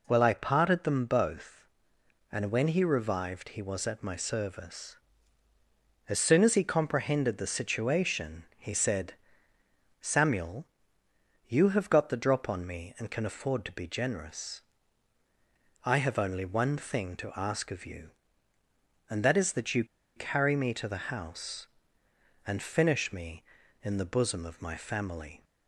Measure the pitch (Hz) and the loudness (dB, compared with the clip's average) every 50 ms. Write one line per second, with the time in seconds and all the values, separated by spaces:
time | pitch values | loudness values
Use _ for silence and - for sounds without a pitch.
0 | _ - 123 117 120 117 101 - - - 139 151 170 175 180 170 - 156 143 131 | _ 4 6 6 6 6 4 2 0 2 4 4 4 4 2 2 2 0 0 0
1 | 123 117 123 123 98 78 80 80 - - - - _ _ _ _ _ _ _ _ | 0 2 2 2 2 2 -2 -8 -14 -18 -20 -20 _ _ _ _ _ _ _ _
2 | _ _ _ _ _ _ - 104 104 101 107 123 143 160 160 180 185 170 147 123 | _ _ _ _ _ _ -4 -4 -2 0 2 2 2 2 2 2 2 4 2 2
3 | 110 110 98 92 92 90 92 - - - - 113 101 95 98 95 - 117 107 - | 2 0 0 0 -2 -4 -6 -8 -10 -12 -10 -8 -6 -6 -4 -4 -4 -4 -4 -4
4 | - 98 90 87 - - - 113 104 98 92 - 87 87 - - - - - _ | -6 -6 -6 -6 -4 -4 -2 -2 -2 -4 -6 -10 -14 -12 -14 -14 -14 -14 -18 _
5 | _ _ _ _ _ _ _ _ _ _ _ _ _ _ _ _ _ _ _ _ | _ _ _ _ _ _ _ _ _ _ _ _ _ _ _ _ _ _ _ _
6 | _ - 104 - - - 160 170 208 226 - 202 175 - - 165 156 143 - 139 | _ -4 -2 0 6 6 8 8 8 6 6 4 2 2 0 0 0 2 -2 -2
7 | - - 147 147 139 123 110 - 98 - - - 120 - - - 110 123 147 180 | 0 0 0 2 2 0 0 -2 -6 -6 -4 -6 -4 -4 -2 -2 0 0 2 2
8 | 185 - - - 82 78 80 82 82 _ _ _ - 104 101 - - 117 104 95 | 0 0 -2 -4 -6 -8 -10 -14 -16 _ _ _ -10 -4 -2 0 0 2 0 0
9 | 92 - - _ _ _ _ _ _ _ _ _ _ _ _ _ _ _ _ _ | -2 -6 -12 _ _ _ _ _ _ _ _ _ _ _ _ _ _ _ _ _
10 | - - - 147 151 156 120 92 82 82 90 123 165 _ _ _ _ _ _ _ | -8 2 4 4 4 4 4 0 -2 -4 -8 -10 -12 _ _ _ _ _ _ _
11 | _ _ _ _ _ _ _ _ _ _ 113 135 185 202 190 208 185 - - 151 | _ _ _ _ _ _ _ _ _ _ 4 4 4 6 4 2 2 6 6 6
12 | - - 139 117 - 135 135 131 - - 101 92 87 90 87 85 85 90 - - | 6 4 -4 0 2 2 2 2 2 -4 -4 -4 -4 -6 -8 -8 -8 -12 -10 -10
13 | 117 104 - - 110 101 - - - 139 135 120 90 - 90 - 87 85 - - | -8 -6 -4 -4 -4 -4 -4 -4 -2 -2 -2 -2 -4 -8 -10 -10 -8 -6 -4 -4
14 | 120 131 113 82 78 80 - - - - - - _ _ _ _ _ _ _ _ | -4 -4 -4 -6 -10 -10 -12 -12 -12 -12 -12 -14 _ _ _ _ _ _ _ _
15 | _ _ _ _ _ _ _ _ _ _ _ _ _ _ _ _ - 123 127 143 | _ _ _ _ _ _ _ _ _ _ _ _ _ _ _ _ 0 2 2 4
16 | 131 139 - 113 101 95 92 92 95 90 95 113 123 135 147 139 - - - 120 | 2 2 2 2 0 0 -2 -4 -4 -2 0 0 2 2 0 -2 -4 -4 -4 -4
17 | 95 90 90 - - 104 - 90 95 104 101 - - - 98 90 - 80 78 78 | -4 -4 -8 -10 -10 -10 -6 -4 -2 -2 -2 -4 -6 -8 -10 -10 -10 -12 -12 -14
18 | 80 80 _ _ _ _ _ _ _ _ _ _ _ _ _ _ _ _ _ _ | -14 -18 _ _ _ _ _ _ _ _ _ _ _ _ _ _ _ _ _ _
19 | _ _ 110 107 104 135 156 196 185 - - 135 117 - - 123 110 _ _ _ | _ _ -4 2 4 4 4 4 2 2 -2 -2 -4 0 0 0 0 _ _ _
20 | _ _ _ _ - - - 143 139 143 143 143 135 123 113 - - 104 101 92 | _ _ _ _ -8 -2 0 2 4 4 4 2 2 0 -2 -2 -4 -6 -6 -6
21 | - - 127 110 87 80 - - - - - - - _ _ _ _ _ _ _ | -6 -6 -6 -6 -8 -8 -10 -12 -10 -10 -10 -12 -14 _ _ _ _ _ _ _
22 | _ _ _ _ _ _ _ _ _ - 101 101 - - - - 165 170 139 - | _ _ _ _ _ _ _ _ _ -4 -4 -4 -4 -2 2 4 4 4 4 2
23 | - - - 92 85 82 82 82 _ _ - _ _ _ _ _ - 107 101 98 | -2 -4 -6 -8 -8 -8 -12 -14 _ _ -20 _ _ _ _ _ -6 -4 -2 -2
24 | 95 87 - 123 123 - - 87 82 82 80 - - 85 82 - - - 113 107 | -2 0 2 2 2 2 -2 -6 -8 -10 -10 -8 -8 -8 -8 -8 -8 -6 -4 -4
25 | 101 95 85 82 76 76 78 - _ _ _ _ _ | -4 -4 -6 -8 -10 -12 -16 -20 _ _ _ _ _